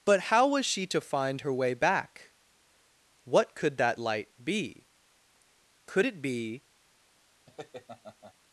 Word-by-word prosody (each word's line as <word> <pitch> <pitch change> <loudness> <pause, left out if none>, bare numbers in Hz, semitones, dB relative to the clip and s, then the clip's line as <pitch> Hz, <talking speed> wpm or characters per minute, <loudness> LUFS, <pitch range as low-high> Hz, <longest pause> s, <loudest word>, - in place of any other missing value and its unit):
But 200 -2 +6
how 225 +8 +5
was 285 -2 +1
she 190 -4 0
to 165 -2 0
find 135 -2 -3
her 140 -1 -3
way 125 -1 0
back? 120 - 0 0.9
What - - +3
could 145 -3 -2
that 120 0 +2
light 110 -3 -4
be? 175 - -4 1.0
Could 190 +5 +2
it 230 - -4
be 120 -2 -6
140 Hz, 120 wpm, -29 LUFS, 125-195 Hz, 1.0 s, But